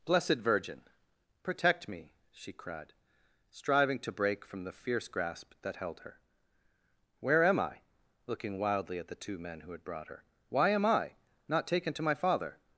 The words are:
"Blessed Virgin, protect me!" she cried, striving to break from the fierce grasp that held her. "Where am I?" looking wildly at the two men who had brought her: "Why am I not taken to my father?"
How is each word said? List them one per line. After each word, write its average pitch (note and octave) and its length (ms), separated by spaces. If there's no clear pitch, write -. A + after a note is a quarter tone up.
"Blessed D#3+ 340
Virgin, G2 460
protect F3 440
me!" F2 260
she - 200
cried, D#2+ 420
striving C#3 480
to A#2 120
break G2+ 340
from F#2+ 180
the F2+ 80
fierce A#2+ 360
grasp E2+ 540
that G2 140
held E2+ 240
her. - 200
"Where D3 240
am F3+ 160
I?" E2 220
looking G#2+ 320
wildly G2 400
at E2 100
the F2 60
two G2 240
men E2+ 220
who F2 120
had E2 100
brought D#2+ 240
her: - 160
"Why D3 200
am G3+ 160
I B2 300
not D3+ 180
taken E3+ 280
to D#3 80
my D3+ 120
father?" A2 440